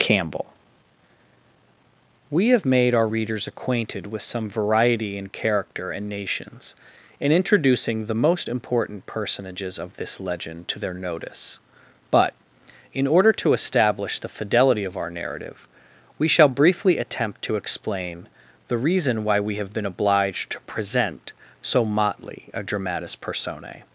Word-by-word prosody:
Campbell. 95 -8 +1 1.8
We 185 +10 +3
have 245 - +5
made 125 -2 +4
our 115 -1 +4
readers 110 -1 -2
acquainted 115 -4 -4
with 110 -1 -5
some 110 -2 -2
variety 110 0 +1
in 100 - -8
character 100 -2 -2
and 105 +1 -6
nations, 100 -1 -6 0.4
in 145 +2 +3
introducing 130 - +3
the 110 0 -3
most 160 +10 +2
important 120 -4 -3
personages 95 -3 -4
of - - -10
this - - -2
legend 85 -2 -7
to - - -2
their - - -4
notice; 90 -2 -6 0.5
but, - - +5 0.6
in 135 0 0
order 185 +9 +7
to - - +2
establish - - +2
the - - -10
fidelity 120 +1 +3
of 95 - -7
our - - -4
narrative, 85 0 -8 0.5
we 155 - +2
shall 155 -3 +8
briefly 175 +7 +4
attempt 115 -3 -3
to 110 - 0
explain 90 -4 -3 0.4
the 120 - 0
reason 135 - +1
why 105 -1 +3
we 105 0 -3
have 105 -1 -5
been 105 -1 -3
obliged 100 0 +1
to - - -3
present - - -1 0.3
so 120 -3 +2
motley 105 -1 -2
a - - -4
dramatis 95 -4 -3
personae. - - -5
110 Hz, 140 wpm, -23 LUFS, 100-125 Hz, 1.8 s, shall